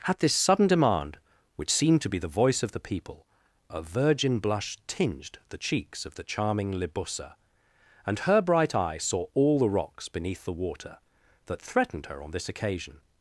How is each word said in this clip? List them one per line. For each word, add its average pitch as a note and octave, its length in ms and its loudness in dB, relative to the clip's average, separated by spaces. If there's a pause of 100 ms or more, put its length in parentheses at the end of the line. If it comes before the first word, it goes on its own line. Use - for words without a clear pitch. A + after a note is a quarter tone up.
At F#3 120 -2
this D#3 140 4
sudden G3 340 4
demand, G#2+ 520 2 (380)
which - 120 -6
seemed D#3+ 320 4
to - 80 -4
be G#2 80 -2
the F2 100 -6
voice A2+ 360 2
of A#2 80 -4
the - 80 -8
people, - 480 -10 (420)
a D#2+ 120 -8
virgin C3 580 2
blush G#2 480 -2
tinged E2+ 520 -4 (100)
the - 80 -12
cheeks - 480 -6
of - 100 -12
the - 80 -12
charming G#2 500 -2
Libussa, F2+ 640 -6 (720)
and G2+ 140 -2
her G#3 200 4
bright E3+ 340 2
eye E2 220 0
saw F2 380 -4
all C#3+ 240 4
the A#2+ 100 4
rocks F#2+ 380 -2
beneath - 380 -6
the F#2 80 -6
water, E2+ 460 -8 (480)
that F2+ 140 -6
threatened - 460 -2
her C#2+ 180 -12
on D#2 80 -12
this F2 180 -6
occasion. E2 500 -6 (220)